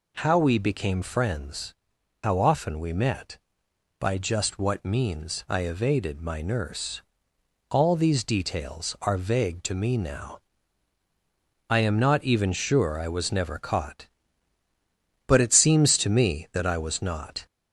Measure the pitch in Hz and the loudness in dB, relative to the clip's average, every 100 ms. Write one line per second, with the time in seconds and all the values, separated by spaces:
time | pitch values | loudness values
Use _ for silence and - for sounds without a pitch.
0 | _ - 151 175 151 113 104 - 101 92 | _ -4 2 4 4 4 2 -2 -2 -2
1 | - - 120 78 71 - - _ _ _ | -2 -2 -2 -2 -8 -12 -14 _ _ _
2 | _ _ 110 92 123 156 - 78 82 85 | _ _ -2 2 2 2 -4 -6 -4 -2
3 | 131 - - - _ _ _ _ _ _ | -2 -2 -12 -20 _ _ _ _ _ _
4 | - 95 92 110 - - 98 101 90 113 | -4 -2 -2 -2 -2 -2 -2 -2 -2 0
5 | 120 78 82 - - 92 87 85 120 143 | -2 -4 -8 -12 -4 -4 -2 -2 0 0
6 | 85 73 82 78 82 120 82 - - - | -2 -8 -8 -6 -4 -4 -4 -8 -10 -12
7 | _ _ _ _ _ _ _ 127 160 175 | _ _ _ _ _ _ _ 2 2 4
8 | 160 139 - 107 87 87 65 - - - | 2 2 0 -2 -2 -6 -8 -8 -10 -4
9 | - 95 90 120 98 85 - 95 110 123 | -2 -2 0 0 0 -4 -6 -2 0 0
10 | 85 - - - _ _ _ _ _ _ | -2 -6 -12 -16 _ _ _ _ _ _
11 | _ _ _ _ _ _ _ 113 110 104 | _ _ _ _ _ _ _ 2 4 4
12 | 131 143 135 117 98 90 - 143 85 78 | 4 2 2 2 2 -2 2 2 2 -2
13 | 82 87 85 98 82 76 - 98 76 - | -4 -4 -2 -2 -2 -6 -2 -2 -2 -14
14 | - _ _ _ _ _ _ _ _ _ | -20 _ _ _ _ _ _ _ _ _
15 | _ _ - 131 123 - 151 156 147 - | _ _ 2 4 6 4 6 6 6 4
16 | 101 110 113 76 - 92 90 82 80 - | 2 2 2 0 -4 -2 -2 -2 -4 -4
17 | 95 80 76 - - _ _ | -4 -6 -8 -14 -16 _ _